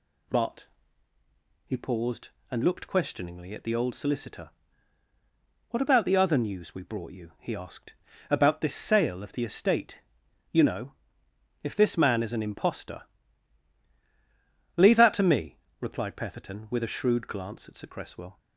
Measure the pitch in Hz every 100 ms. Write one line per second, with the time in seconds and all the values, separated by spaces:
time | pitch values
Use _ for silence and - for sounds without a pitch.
0 | _ _ _ 123 113 - - _ _ _
1 | _ _ _ _ _ _ _ 127 - 117
2 | 120 113 - _ _ 120 143 175 - 185
3 | - - 87 87 90 107 117 117 123 -
4 | 147 139 - - 80 _ _ _ _ _
5 | _ _ _ _ _ _ _ 233 269 254
6 | 185 190 190 143 110 95 85 95 87 104
7 | 78 87 85 _ - 104 90 - - _
8 | _ - - 147 147 156 151 - - 214
9 | 139 90 101 - 113 - 196 147 - -
10 | _ _ _ _ _ 160 143 92 135 _
11 | _ _ _ _ _ _ 220 - 208 -
12 | 143 117 113 113 107 104 180 - - -
13 | - _ _ _ _ _ _ _ _ _
14 | _ _ _ _ _ _ _ - 196 220
15 | 233 - 190 127 78 _ _ _ 117 -
16 | 104 - 107 - - 101 110 123 110 -
17 | 127 120 - 101 95 - - - - -
18 | 92 - 90 - _